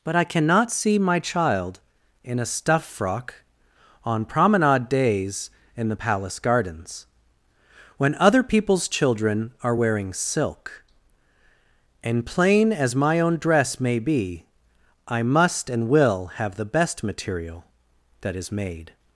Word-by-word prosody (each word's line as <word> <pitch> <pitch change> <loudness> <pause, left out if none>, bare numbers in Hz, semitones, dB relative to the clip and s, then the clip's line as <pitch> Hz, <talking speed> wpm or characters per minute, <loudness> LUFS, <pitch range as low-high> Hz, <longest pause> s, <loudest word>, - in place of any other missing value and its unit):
But 160 +2 -4
I 175 - +5
cannot 175 +7 +3
see 215 -2 +2
my 180 -3 +2
child 100 - -2 0.4
in 125 0 -5
a 120 - -3
stuff 160 +6 0
frock, 110 +5 -6 0.7
on 110 -1 -3
promenade 150 - +3
days 100 -8 -1 0.3
in 115 -1 -3
the 110 - -3
Palace 100 -2 -4
Gardens, 90 -9 -2 0.9
when 140 +1 +1
other 205 +8 +6
people's 205 -6 +1
children 110 -4 0
are 120 -1 0
wearing 110 -5 -1
silk. - - -4 1.2
And 115 0 -2
plain 205 +5 +4
as 130 - -1
my 150 +4 +2
own 170 0 +2
dress 150 -6 +1
may 120 -2 0
be, 100 - -3 0.6
I 115 -1 -2
must 165 +4 +2
and 115 -1 -2
will 125 -11 +3
have 105 -3 -6
the 110 - -5
best 160 +9 -1
material 85 -5 -7 0.6
that 95 -2 -6
is 90 +2 -9
made. 90 -6 -8
120 Hz, 135 wpm, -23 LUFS, 105-165 Hz, 1.2 s, other